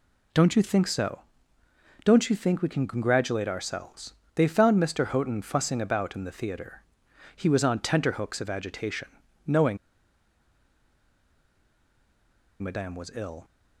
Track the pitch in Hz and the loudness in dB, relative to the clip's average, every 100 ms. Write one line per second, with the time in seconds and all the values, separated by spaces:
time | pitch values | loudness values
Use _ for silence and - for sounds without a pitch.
0 | _ _ _ - 170 226 196 196 180 - | _ _ _ 4 6 4 2 0 0 -2
1 | 101 - _ _ _ _ _ _ _ - | -4 -6 _ _ _ _ _ _ _ -2
2 | - 226 - 202 180 180 165 147 123 120 | 6 6 6 -2 0 0 -2 -2 -2 -2
3 | 117 127 123 117 101 92 - 95 - - | 2 2 2 -4 -4 -6 -8 -10 -12 -18
4 | - _ _ - 160 165 220 202 165 - | -20 _ _ 0 2 6 6 6 2 0
5 | 123 131 139 113 - 139 - 123 101 110 | 0 -2 -2 -6 -2 -4 -2 -4 -2 -2
6 | 95 98 92 - 110 87 87 - _ _ | -2 -8 -10 -8 -8 -8 -12 -18 _ _
7 | _ _ - - 170 139 135 113 - 160 | _ _ -20 -4 2 2 2 0 0 0
8 | 139 - 104 - 101 98 95 - 107 - | 0 -4 -8 -8 -6 -6 -8 -8 -8 -8
9 | - _ _ _ - 151 143 101 _ _ | -14 _ _ _ 0 2 2 0 _ _
10 | _ _ _ _ _ _ _ _ _ _ | _ _ _ _ _ _ _ _ _ _
11 | _ _ _ _ _ _ _ _ _ _ | _ _ _ _ _ _ _ _ _ _
12 | _ _ _ _ _ _ 95 98 95 87 | _ _ _ _ _ _ -8 -6 -8 -10
13 | 87 117 98 80 - _ _ _ | -12 -10 -10 -12 -18 _ _ _